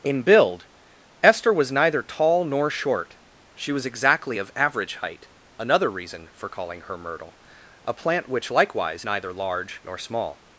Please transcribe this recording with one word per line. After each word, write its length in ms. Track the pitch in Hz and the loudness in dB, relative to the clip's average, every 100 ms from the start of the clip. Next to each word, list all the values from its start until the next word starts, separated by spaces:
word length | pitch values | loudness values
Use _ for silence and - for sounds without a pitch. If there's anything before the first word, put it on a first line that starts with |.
In 200 | 143 139 | -2 0
build, 420 | 127 214 107 90 - _ _ _ _ _ | 8 8 8 0 -14 _ _ _ _ _
Esther 320 | 190 226 240 | 6 6 2
was 180 | 190 131 | 2 2
neither 300 | 135 165 147 | 4 2 2
tall 420 | - - 156 175 | -4 0 2 2
nor 280 | 165 139 147 | 0 -2 -2
short, 460 | - 147 104 85 - - _ _ | -2 -2 -2 -2 -16 -20 _ _
she 180 | - - | -12 -4
was 140 | 143 | -4
exactly 540 | 127 117 135 156 - 110 | -4 0 2 2 0 -6
of 140 | 98 | -6
average 400 | - 143 123 92 - | -2 -2 0 -6 -6
height, 300 | 87 82 - - - - | -10 -10 -20 -20 -20 -10
another 320 | 113 170 147 | 0 2 2
reason 380 | 95 90 85 82 | -4 -10 -14 -18
for 160 | - 98 | -14 -12
calling 340 | - 87 87 | -10 -10 -10
her 160 | - 90 | -12 -12
Myrtle, 400 | 85 80 85 - - - - - | -10 -12 -14 -20 -20 -20 -20 -10
a 100 | - | -8
plant 360 | - 160 175 - | -4 -2 -2 -2
which 200 | 127 - | -6 0
likewise 560 | 131 196 107 85 85 | 2 2 2 -4 -4
neither 260 | 110 101 95 | -4 -4 -6
large 520 | 90 95 90 95 - | -6 -4 -4 -6 -14
nor 140 | 90 92 | -14 -12
small. 420 | - 117 90 71 _ | -6 -6 -6 -8 _